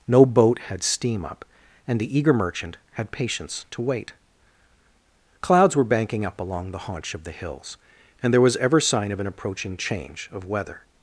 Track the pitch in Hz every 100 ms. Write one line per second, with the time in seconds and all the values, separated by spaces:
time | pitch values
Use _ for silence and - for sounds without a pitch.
0 | - 123 135 117 113 123 - 92 - -
1 | 120 110 78 - - _ _ _ - 117
2 | 113 139 147 123 87 - 85 82 _ -
3 | 110 - 120 - - - - - 120 123
4 | - - _ _ _ _ _ _ _ _
5 | _ _ _ _ - 180 190 143 113 113
6 | 110 107 101 - 92 90 92 92 - 90
7 | - 87 85 - 87 67 - - _ _
8 | _ _ 120 123 127 117 127 156 - 117
9 | 101 101 101 - 107 95 98 92 - 101
10 | 67 73 - 101 92 104 90 80 _ _